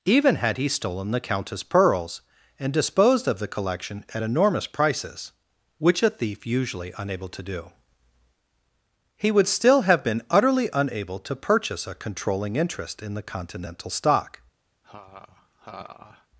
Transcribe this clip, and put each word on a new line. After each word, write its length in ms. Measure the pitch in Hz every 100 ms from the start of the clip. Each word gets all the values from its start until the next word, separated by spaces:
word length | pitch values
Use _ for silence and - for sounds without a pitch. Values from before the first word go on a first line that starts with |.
Even 300 | - 254 285
had 220 | 127 113 -
he 100 | 135
stolen 440 | - 104 90 98
the 100 | 120
Countess' 400 | - 101 - 98
pearls 600 | - 180 185 92 85 - _ _ _ _
and 140 | 135
disposed 540 | 151 147 - 220 262 -
of 120 | 98
the 80 | 107
collection 560 | - 95 90 - 101 -
at 100 | 113
enormous 440 | 110 131 202 147 -
prices 680 | - 151 - - - - _ _ _ _ _
which 260 | 156 175
a 60 | 220
thief 360 | - 113 98 113
usually 480 | 127 127 90 90 -
unable 300 | 101 92 92
to 140 | -
do 300 | 95 90 82 _ _ _ _ _ _ _ _ _ _ _ _ _ _ _
he 160 | 214
would 160 | 208 185
still 340 | - 233 269
have 220 | 185 165
been 180 | 120 110 -
utterly 400 | 185 254 254 240
unable 440 | 139 139 107 95 95
to 180 | - 135
purchase 520 | - 220 - - -
a 80 | 90
controlling 600 | 110 95 - 98 104 113
interest 460 | 175 - 82 -
in 140 | 107 104
the 60 |
Continental 680 | - 95 87 95 87 85 -
stock." 520 | - 151 131 - - _ _ _ _ _ 104 95 95 - _ _ _ - 95 - - 107 - _